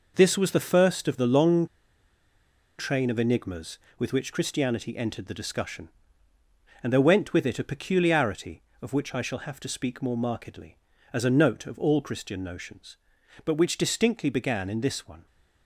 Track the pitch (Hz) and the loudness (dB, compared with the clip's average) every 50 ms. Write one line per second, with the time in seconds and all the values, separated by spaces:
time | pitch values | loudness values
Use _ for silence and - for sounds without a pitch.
0 | _ _ _ - 190 180 - 196 190 175 - 156 - - - 180 185 185 175 - | _ _ _ 6 6 6 6 0 0 2 2 0 0 4 4 6 6 6 2 0
1 | - 156 123 - 127 120 127 139 160 170 170 170 170 165 _ _ _ _ _ _ | -4 -4 -2 0 2 4 6 6 6 6 4 4 2 -2 _ _ _ _ _ _
2 | _ _ _ _ _ _ _ _ _ _ _ _ _ _ _ - - - 143 131 | _ _ _ _ _ _ _ _ _ _ _ _ _ _ _ -12 -6 -2 -2 0
3 | 131 120 113 113 117 117 123 117 - 101 90 82 80 - - _ _ - _ _ | 0 0 2 2 2 2 2 2 0 -4 -8 -8 -10 -14 -16 _ _ -20 _ _
4 | 123 117 - 135 127 - - - 165 - - 151 139 127 120 117 - 120 117 - | -4 -2 0 -2 -2 -2 -4 -4 -4 -2 -2 -2 0 0 0 -4 -4 -8 -8 -4
5 | 120 107 - - 98 - 101 - 104 - - 120 101 - - - 85 - _ _ | -6 -4 -6 -8 -10 -10 -10 -10 -10 -8 -6 -6 -6 -6 -10 -14 -16 -18 _ _
6 | _ _ _ _ _ _ _ _ _ _ _ _ _ _ _ - - 120 123 135 | _ _ _ _ _ _ _ _ _ _ _ _ _ _ _ -8 -4 2 4 6
7 | 131 156 185 208 151 - - 165 - 127 107 - - - 139 - - - 190 185 | 6 6 6 4 2 2 0 0 0 0 -4 -4 -6 -8 -8 -12 -4 0 0 2
8 | 175 170 165 151 131 107 87 - - - 80 - _ _ _ _ - 113 131 143 | 2 4 2 2 2 0 -2 -6 -12 -14 -14 -16 _ _ _ _ -10 -4 -2 -2
9 | 139 - - 127 117 - 131 123 - 156 135 - - 127 - - - 123 120 - | -2 -2 -6 -6 -6 -6 -8 -8 -10 -12 -12 -12 -10 -10 -8 -4 -6 -6 -4 -4
10 | 135 127 120 117 120 120 117 107 - - 92 92 87 80 _ _ _ _ _ _ | -4 -4 -2 -2 -2 -2 -4 -6 -10 -16 -16 -16 -18 -18 _ _ _ _ _ _
11 | _ _ - 120 120 127 127 143 160 131 107 - - - 113 - 175 156 151 147 | _ _ -4 0 2 4 6 6 6 4 2 -2 -10 -14 -8 -2 0 2 2 0
12 | 143 - 120 - - - 104 95 92 87 90 87 - - 107 95 _ - - _ | 0 -4 -10 -10 -8 -10 -8 -8 -6 -8 -8 -10 -14 -16 -16 -20 _ -20 -20 _
13 | _ _ _ _ _ _ - - - - 156 151 175 165 - - 170 - - - | _ _ _ _ _ _ -20 -8 -4 -4 2 2 2 0 2 -2 -2 -2 2 2
14 | 226 240 226 - - 143 - 131 - 139 120 101 92 95 107 113 117 135 - - | 2 2 2 0 -2 -2 -2 0 -2 0 -2 -2 -2 -4 -4 -2 -2 -2 -2 -4
15 | - - 80 82 - _ _ _ _ _ _ _ _ | -12 -16 -20 -20 -20 _ _ _ _ _ _ _ _